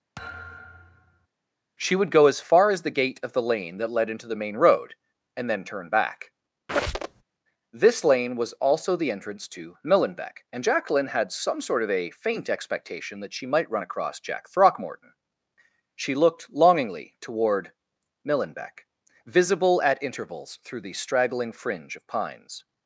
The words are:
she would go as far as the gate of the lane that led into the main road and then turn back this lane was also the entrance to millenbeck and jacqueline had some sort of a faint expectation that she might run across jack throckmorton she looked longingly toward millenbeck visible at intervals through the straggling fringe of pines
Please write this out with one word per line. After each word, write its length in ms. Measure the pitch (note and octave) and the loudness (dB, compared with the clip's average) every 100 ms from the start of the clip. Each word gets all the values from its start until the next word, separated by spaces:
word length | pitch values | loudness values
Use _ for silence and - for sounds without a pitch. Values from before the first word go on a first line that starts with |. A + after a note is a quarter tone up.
| _ - F5 F5 F5 F5 F5+ - - _ _ _ _ _ _ _ _ _ | _ -16 -14 -14 -16 -20 -20 -20 -20 _ _ _ _ _ _ _ _ _
she 140 | - | -2
would 160 | F#3 F#3+ | 0 4
go 160 | D#3 D3 | 8 6
as 140 | C3 | 6
far 300 | - E3+ G#3 | 4 6 6
as 120 | F#3 | 2
the 80 | D#3+ | -2
gate 300 | C#3 C3 B2+ | 0 -2 -2
of 100 | B2 | -4
the 100 | C3 | -2
lane 360 | A#2 A2+ F2 F#2 | 0 -2 -2 -6
that 120 | A2+ | -2
led 200 | A#2 A2 | 0 -2
into 160 | A2 A2+ | -4 -8
the 100 | G#2+ | -6
main 200 | G#2+ G#2+ | -6 4
road 400 | E3 F#2+ - - _ _ _ - | 6 6 0 -20 _ _ _ -8
and 120 | B2 | -4
then 140 | G#2 | -4
turn 260 | F2+ G#2 F2 | -4 -12 0
back 440 | A2 D#2 - - _ _ _ - - - - - _ _ _ _ _ _ | 0 0 -6 -20 _ _ _ -4 -4 -2 -6 -10 _ _ _ _ _ _
this 320 | A#2 G3 A#3+ | 4 4 4
lane 320 | D#3+ B2+ B2 A#2+ | 2 2 2 -4
was 160 | A2+ | -4
also 420 | - C#3 D3+ - | 0 0 0 0
the 160 | F3+ D3+ | -2 -2
entrance 380 | G2 G#2 G#2 - | -4 -8 -12 -14
to 280 | - E2 - | -14 -16 -12
millenbeck 600 | D3 F#3+ A#2 E2 - - _ | 0 2 2 -4 -14 -14 _
and 100 | B2 | -4
jacqueline 460 | B2 D#4 - C#3+ C3+ | -2 -2 0 -2 0
had 240 | B2+ G2+ | -2 -4
some 280 | - - D#4 | -4 -6 -6
sort 220 | - C#3 | -2 -2
of 80 | G#2+ | 0
a 200 | F#2+ F2 | -2 -4
faint 380 | - A3+ A3+ B2+ | -6 -6 -6 -4
expectation 680 | G2+ - F#2 - E2+ - G2+ | -6 -4 -8 -8 -12 -12 -12
that 140 | G2+ | -12
she 120 | - | -12
might 240 | B2+ D3 G2+ | -2 -2 0
run 140 | G#2+ | -6
across 400 | - - D2+ - | -6 -6 -6 -8
jack 300 | - B1+ - | -10 -10 -6
throckmorton 640 | F3 F#3+ - F2 C#2+ _ _ _ _ _ _ _ _ _ - | 4 4 4 -12 -14 _ _ _ _ _ _ _ _ _ -10
she 180 | - | -4
looked 360 | C3+ E3 E3 - | 4 4 2 -12
longingly 680 | C3+ E3+ E3+ A#2 E2 B1+ _ | 6 6 6 0 -8 -14 _
toward 500 | - A2 A2 G2+ F#2+ _ _ _ _ _ C#3 | -8 0 2 2 -4 _ _ _ _ _ -4
millenbeck 560 | C#3+ F2+ - - - _ _ _ _ | -2 -2 -8 -14 -16 _ _ _ _
visible 560 | - D3 F3+ F3+ F#3 F3+ | 0 2 2 2 2 4
at 220 | C#3+ C3+ | 2 0
intervals 560 | C#3 A#2+ E2+ E2 C#2+ - | -4 -8 -10 -10 -14 -18
through 180 | - B2 | -12 -12
the 100 | G2 | -10
straggling 600 | - - B2+ B2+ B2 A#2 | -10 -2 0 0 -2 -6
fringe 440 | - B2+ F#2 C#2+ | -6 -6 -6 -10
of 120 | - _ | -16 _
pines 560 | A#2 E2+ B1 G1+ - _ _ | -6 -6 -10 -18 -20 _ _